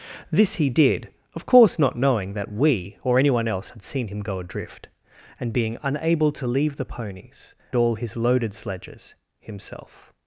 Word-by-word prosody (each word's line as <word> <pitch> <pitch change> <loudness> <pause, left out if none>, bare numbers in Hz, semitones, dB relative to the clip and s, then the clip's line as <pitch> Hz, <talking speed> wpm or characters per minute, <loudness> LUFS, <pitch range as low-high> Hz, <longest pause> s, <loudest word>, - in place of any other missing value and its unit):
This 210 -2 +5
he 150 -5 +1
did, 135 +2 +3 0.3
of - - -8
course 240 -8 +7
not 140 -7 +2
knowing 120 -7 +1
that 100 0 -6
we 105 - 0
or 125 0 +3
anyone 125 -4 +3
else 95 -4 -3
had 110 -5 -17
seen 130 -5 -1
him 105 +1 -7
go 100 -2 -5
adrift, 90 -2 -9 0.5
and 120 -3 -4
being 115 -1 -1
unable 155 +2 +1
to 135 -3 -6
leave 140 +4 0
the 130 - -4
ponies 100 -7 -11 0.2
all 120 -1 +3
his 110 0 -6
loaded 120 -2 +1
sledges 100 -3 -9 0.2
himself. 100 -3 -11
120 Hz, 170 wpm, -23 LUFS, 105-140 Hz, 0.5 s, course